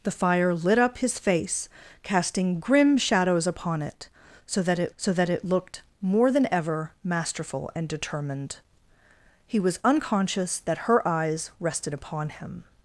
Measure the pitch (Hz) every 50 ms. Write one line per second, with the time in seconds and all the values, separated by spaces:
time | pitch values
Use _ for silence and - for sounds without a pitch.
0 | _ 208 - - 196 180 180 180 180 180 175 170 160 180 220 240 247 247 247 -
1 | 247 240 - - - 208 185 165 - - - - - - - - - - - _
2 | - - 202 180 170 - - 196 185 185 180 165 - - 262 285 285 285 285 254
3 | - - 226 185 185 185 180 170 160 180 175 - - 175 165 151 147 - - _
4 | - - _ - - - - - _ - - 208 175 180 180 165 175 - - -
5 | - 208 180 180 180 170 175 - - 170 185 185 185 - - - _ _ _ _
6 | 196 185 196 214 240 269 254 285 262 - - 180 151 165 156 156 156 156 _ _
7 | - 180 175 170 160 - - - 160 - - 135 147 - - 165 165 151 156 151
8 | - - - 151 147 143 139 139 139 - - - _ _ _ _ _ _ _ _
9 | _ _ _ _ _ _ _ _ _ _ - 214 180 185 170 - - 233 285 311
10 | - - 220 196 196 180 - 196 185 180 - - - - 160 - - - 233 240
11 | - 180 170 160 160 160 156 160 - - - _ 175 165 - - - 151 147 139
12 | - - 170 151 151 151 - - - 175 180 175 - _ _ _